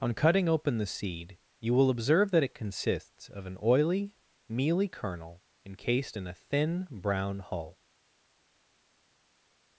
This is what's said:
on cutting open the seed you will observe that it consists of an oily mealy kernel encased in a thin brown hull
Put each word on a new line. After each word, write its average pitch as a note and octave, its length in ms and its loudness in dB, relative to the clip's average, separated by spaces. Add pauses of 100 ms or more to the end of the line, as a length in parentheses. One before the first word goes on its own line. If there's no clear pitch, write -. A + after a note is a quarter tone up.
on A#2+ 140 0
cutting F3 340 4
open D3 300 0
the G#2 80 -2
seed F2 500 -8 (220)
you A#2 160 0
will C3 160 6
observe D3 400 2
that F3 100 6
it C#3 140 -2
consists - 760 -4
of F#2+ 160 -12
an F#2 160 -8
oily D#3+ 540 2 (340)
mealy D#3 380 0
kernel F2 560 -8 (200)
encased A#2+ 540 -4
in F#2+ 100 -6
a F2+ 100 -8
thin E3 540 -2
brown G2 520 -2
hull E2 380 -8 (2000)